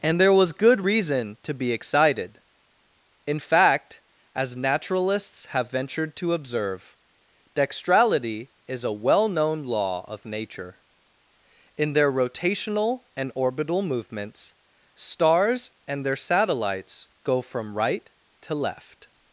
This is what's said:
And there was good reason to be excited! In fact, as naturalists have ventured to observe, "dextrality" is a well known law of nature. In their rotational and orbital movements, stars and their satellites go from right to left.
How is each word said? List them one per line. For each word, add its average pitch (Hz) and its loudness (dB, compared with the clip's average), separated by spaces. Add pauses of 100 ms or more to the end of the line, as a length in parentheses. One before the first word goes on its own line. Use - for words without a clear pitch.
And 165 0
there 196 8
was 190 6
good 214 4
reason 151 0
to 156 -6
be 123 -2
excited! 117 2 (880)
In 147 -2
fact, 160 2 (320)
as 131 -4
naturalists 185 -2
have 127 -2
ventured 139 -4
to 170 -2
observe, 117 -6 (560)
"dextrality" 143 0 (180)
is 123 -6
a 113 -2
well 139 2
known 156 -2
law 98 -2
of 107 -12
nature. 107 -10 (1000)
In 151 -2
their 147 4
rotational 208 -2 (140)
and 135 -6
orbital 143 -2
movements, 110 -6 (400)
stars 190 0 (140)
and 143 -6
their 135 -2
satellites 127 -2 (160)
go 127 2
from 107 -6
right 127 -2 (340)
to 160 -6
left. - -6 (240)